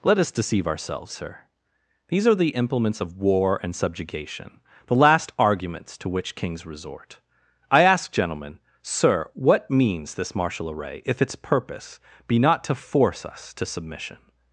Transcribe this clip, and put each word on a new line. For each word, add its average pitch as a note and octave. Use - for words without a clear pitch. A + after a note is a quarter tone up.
Let G3+
us F3+
deceive G2+
ourselves, D#2+
sir. -
These G3+
are A#3
the F3+
implements A#2+
of F2+
war F#2+
and F2
subjugation; -
the B2
last D3
arguments F#2
to -
which F#2
kings E2
resort. D2+
I D3
ask F#3
gentlemen, D#2
sir, -
what D3
means G#2
this -
martial E2+
array, D2
if -
its -
purpose -
be A#2
not D3+
to C3
force -
us -
to -
submission? -